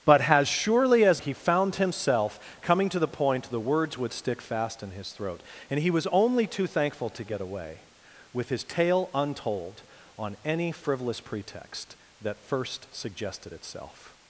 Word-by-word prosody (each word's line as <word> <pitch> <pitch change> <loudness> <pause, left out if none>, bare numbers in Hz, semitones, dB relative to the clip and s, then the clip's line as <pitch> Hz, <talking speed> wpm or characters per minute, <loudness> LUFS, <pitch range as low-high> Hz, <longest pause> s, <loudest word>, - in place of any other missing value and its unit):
But 150 0 +8
as 145 -2 +7
surely 240 0 +5
as 185 -4 +6
he 145 -2 -4
found 185 +7 +2
himself 130 - +1 0.2
coming 190 +3 +3
to 180 - -1
the 155 -3 +2
point, 135 -2 -1
the 120 -2 -3
words 155 +6 0
would 125 -2 -4
stick 125 - -4
fast 115 -1 -4
in 100 - -9
his 95 0 -10
throat, 95 -4 -8 0.3
and 140 +1 0
he 175 +4 +2
was 165 -2 +1
only 230 +5 +4
too 195 -2 -2
thankful 145 -7 -1
to 115 - -10
get 105 -1 -6
away, 90 -4 -10 0.5
with 125 0 -5
his 125 -4 -2
tale 180 +1 +2
untold, 140 -7 -3 0.4
on 105 -2 -7
any 165 +2 -1
frivolous 125 -7 -3
pretext 105 -3 -10 0.2
that - - -6
first - - -5
suggested - - -8
itself. - - -14
145 Hz, 170 wpm, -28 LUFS, 115-175 Hz, 0.5 s, But